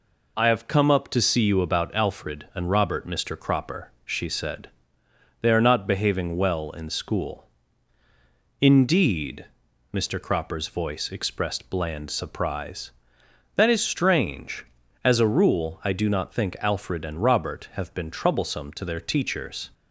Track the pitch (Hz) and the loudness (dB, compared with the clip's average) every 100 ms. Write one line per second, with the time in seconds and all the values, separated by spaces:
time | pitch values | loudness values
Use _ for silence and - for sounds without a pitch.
0 | _ _ _ - 117 113 - 151 143 139 | _ _ _ 2 2 2 2 4 6 4
1 | - 123 - 123 107 95 87 87 85 107 | 2 0 2 2 4 4 2 0 0 0
2 | 104 - 80 76 - 92 87 101 98 80 | 0 0 -10 -10 -10 -6 0 2 2 -2
3 | - 85 - 80 - 82 - 64 - _ | -4 -6 -6 -8 -2 -4 -4 -12 -12 _
4 | - - 85 - 78 76 - _ _ _ | -10 -6 -4 -6 -6 -8 -14 _ _ _
5 | _ _ _ _ 117 113 120 123 98 95 | _ _ _ _ 2 4 6 4 2 2
6 | 104 92 85 87 95 82 78 82 80 - | 2 0 -2 0 0 0 -4 -8 -8 -8
7 | - 104 73 - _ _ _ _ _ _ | -4 -4 -2 -8 _ _ _ _ _ _
8 | _ _ _ _ _ _ 139 139 123 180 | _ _ _ _ _ _ 6 6 6 4
9 | 160 82 71 67 - _ _ _ _ 98 | 2 0 -4 -10 -18 _ _ _ _ -6
10 | - 92 - 90 80 82 76 - 80 76 | -4 -8 -2 -4 -2 -6 -6 -4 -6 -6
11 | - 95 - - - - - 92 85 76 | -8 -6 -8 -4 -4 -4 -6 -4 -4 -4
12 | 76 - 87 - 85 73 73 - - _ | -8 -8 -8 -4 -4 -4 -8 -12 -16 _
13 | _ _ _ _ _ - 226 226 - - | _ _ _ _ _ 0 2 2 -2 0
14 | 180 170 85 67 - - - _ _ _ | 2 4 0 -6 -12 -14 -14 _ _ _
15 | 127 117 110 127 196 92 80 85 101 95 | 2 4 4 4 4 2 -2 -4 -4 0
16 | 107 98 - - 95 - 104 101 - 85 | 2 0 -2 -2 -2 -2 -2 -2 -2 -4
17 | 80 78 117 117 76 71 - - 87 - | -4 0 2 2 0 -8 -10 -8 -6 -6
18 | 80 - - - 87 - 73 - 87 82 | -8 -2 0 0 -4 -6 -8 -8 -6 -6
19 | - 151 117 78 67 - - _ _ | -2 -2 -2 -6 -8 -12 -14 _ _